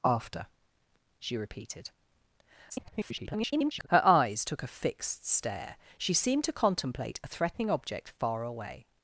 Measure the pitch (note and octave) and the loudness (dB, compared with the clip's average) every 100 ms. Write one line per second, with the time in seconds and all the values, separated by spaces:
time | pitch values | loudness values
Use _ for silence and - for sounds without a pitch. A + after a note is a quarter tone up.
0 | C3 A#2 - - - _ _ _ _ _ | 4 2 0 -10 -12 _ _ _ _ _
1 | _ _ - A#2+ G#2 - A2 - - _ | _ _ -6 -4 -4 -10 -12 -14 -16 _
2 | _ _ _ _ _ - - - - - | _ _ _ _ _ -20 -14 -12 -8 -8
3 | - - F3+ G#3+ A3+ D4+ D4+ - - F3 | -6 -8 -4 -2 0 2 2 -2 4 6
4 | - E3 A#2 G#2+ - D3 - - D3 - | 8 8 6 0 -4 -4 -6 -2 -2 -2
5 | - - - - A2+ G2 A#2+ - - - | -10 -8 -4 -2 -2 -6 -10 -14 -20 -6
6 | - F3 B3 C#4 D4+ - G#3 F3+ C3 B2 | 0 2 4 2 0 2 2 2 -4 -4
7 | A#2 - - - E3+ - A3 D#3 - G2+ | -6 -8 -12 -2 -2 0 0 0 -2 -8
8 | - - A#2 A2+ A#2+ A#2 G#2 B2 - _ | -10 -2 -2 0 -4 -6 -10 -12 -18 _